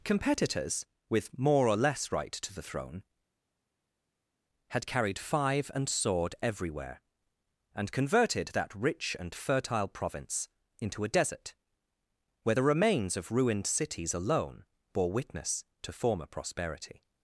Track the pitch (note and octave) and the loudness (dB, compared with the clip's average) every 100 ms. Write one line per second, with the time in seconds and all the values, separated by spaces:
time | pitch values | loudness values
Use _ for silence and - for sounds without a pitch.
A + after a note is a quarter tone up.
0 | - G3+ C#4 D4 - F#2 C#2 - - _ | 0 0 2 2 0 -2 -4 -6 -8 _
1 | _ A2 - - C3+ C#3+ A#2+ G#2 C#3+ C3 | _ 0 0 0 4 6 6 4 2 2
2 | - E2 C#2+ - - F#2+ - D2+ C2 E2+ | -2 -2 -4 -8 -8 -10 -8 -8 -6 -12
3 | _ _ _ _ _ _ _ _ _ _ | _ _ _ _ _ _ _ _ _ _
4 | _ _ _ _ _ _ _ B2 - B2+ | _ _ _ _ _ _ _ -6 -2 0
5 | G#2 F#2+ - D3+ C#3 C#3+ - - C3+ - | 2 0 0 2 2 2 0 -2 -2 0
6 | A#2 F2+ E2+ - A#2 G#2 F2 D2 C2 C2 | 2 2 0 0 -2 -2 -6 -4 -8 -12
7 | _ _ _ _ _ _ _ - G#2 - | _ _ _ _ _ _ _ -6 -2 0
8 | C#3 G#3+ A#3 G#2 E2 - D2+ G2 B2+ - | 4 4 4 2 -2 -2 -4 -2 -2 -2
9 | - - F2 - - C3+ - A2+ G2 - | -6 -6 -8 -6 0 0 0 -2 -2 -4
10 | F2 D2 C2 - - _ _ _ G#2 - | -4 -4 -6 -8 -8 _ _ _ -6 -4
11 | G#2+ F3+ D3 - - _ _ _ _ _ | 0 2 0 -4 -14 _ _ _ _ _
12 | _ _ _ _ A2+ A2+ C3+ D3+ A3 E3 | _ _ _ _ 0 4 4 4 4 4
13 | F#2 G2 - A#2 B2+ G#2 F#2 - D#3 - | 0 -4 0 2 4 2 0 -2 -2 -4
14 | E2 F2 G2 D3+ D2+ A1 - _ _ - | -4 -2 0 0 0 -8 -20 _ _ 0
15 | F2+ G#2+ - F2 - - - _ - - | 2 0 -4 -8 -4 -6 -8 _ -14 -2
16 | A#2+ F#2+ D2 - - - E2+ D2+ - - | 0 0 -4 -8 -8 -6 -6 -6 -12 -18
17 | _ _ | _ _